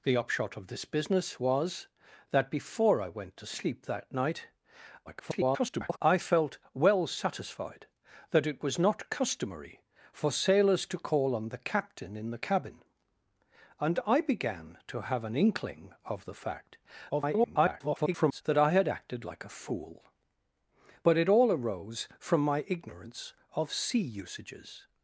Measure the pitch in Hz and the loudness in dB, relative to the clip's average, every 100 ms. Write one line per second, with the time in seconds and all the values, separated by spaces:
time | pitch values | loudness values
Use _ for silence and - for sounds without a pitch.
0 | - 123 113 - 107 - 95 120 - 151 | 2 0 0 -4 -4 -6 -12 -12 -4 -4
1 | - 185 - - 127 131 175 - - _ | 0 0 0 -2 0 2 0 -6 -14 _
2 | _ - _ 139 131 147 - - 220 139 | _ -20 _ 0 2 -6 -6 2 4 4
3 | 92 104 95 - 107 - 170 - - 120 | 0 -6 -10 -12 -12 -4 -4 -4 -6 -6
4 | - 131 131 165 - _ _ - - - | -4 -2 -2 -2 -12 _ _ -20 -20 -18
5 | - - - - 131 - 254 - - - | -18 -16 -6 0 2 2 -2 -4 -6 0
6 | 151 180 - 170 151 - _ 131 170 202 | 2 2 4 2 2 -6 _ 4 4 6
7 | 160 - 185 - - - 92 - - _ | 0 -2 -4 -4 -12 -8 -10 -10 -20 _
8 | _ - - 160 143 143 147 127 180 - | _ -20 2 2 2 -2 -4 2 2 2
9 | - - 254 - 113 82 71 - _ _ | -6 -4 -2 -2 -4 -6 -12 -18 _ _
10 | - - 151 - - 196 196 185 - 175 | -20 -2 -2 2 4 6 6 4 0 -8
11 | - 151 135 117 110 123 - 208 - - | 0 2 2 0 -4 -8 -2 -2 -2 -14
12 | 95 107 110 117 - 196 117 87 _ _ | -10 -8 -8 -8 0 0 -2 -16 _ _
13 | _ _ _ _ _ _ - _ 151 175 | _ _ _ _ _ _ -20 _ 0 0
14 | - 269 320 208 120 90 80 87 - - | 4 2 2 -2 -2 -4 -12 -18 -10 -8
15 | - 127 110 120 214 - 92 73 90 - | -2 -2 -2 2 2 2 -8 -10 -18 -18
16 | - 101 - - 107 - _ - _ - | -8 -8 -8 -8 -8 -8 _ -20 _ -20
17 | - 147 143 208 233 - 170 - 147 147 | -4 -2 0 0 0 2 2 2 -4 0
18 | 151 175 151 - - 147 151 185 165 98 | -2 2 0 0 0 4 6 4 2 -4
19 | - 123 90 82 - - - 104 80 - | -8 -10 -8 -12 -14 -14 -6 -6 -6 -16
20 | _ _ _ _ _ _ _ _ - - | _ _ _ _ _ _ _ _ -20 0
21 | 170 165 165 214 247 160 117 92 101 117 | 4 4 6 6 6 2 -2 -4 -8 -10
22 | - - - 160 147 147 - 175 - 90 | -12 -14 0 2 4 0 -2 -6 -6 -14
23 | 101 - - _ _ - 156 - - 233 | -14 -14 -16 _ _ -4 -4 -4 -2 -2
24 | 147 104 90 - 104 - - - - _ | -2 -6 -10 -14 -14 -16 -16 -20 -20 _